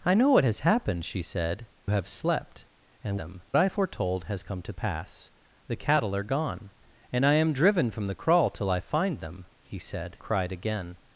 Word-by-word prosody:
I 180 +2 +5
know 260 +7 +6
what 255 - +7
has 110 -3 +2
happened," 160 - +2
she 95 - -4
said;" 85 +5 -3 0.2
have 100 -4 +1
slept, - - -1 0.4
and 100 -1 -2
them 90 0 -9
I 185 +4 +6
foretold 95 - -1
has 100 +2 -5
come 95 -3 -7
to - - -8
pass - - -5 0.4
the - - -2
cattle 100 - +2
are 100 - -2
gone."" 135 -5 -3 0.4
And 125 +2 +2
I 145 +1 +6
am 160 0 +4
driven 170 - +4
from 105 -2 -5
the 95 - -5
kraal 170 0 +4
till 100 - -4
I 90 -1 +1
find 160 - -1
them," 90 +3 -11 0.2
he - - -9
said, - - -6
cried 95 -1 -1
again. 90 -2 -5
105 Hz, 195 wpm, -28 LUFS, -, 0.4 s, what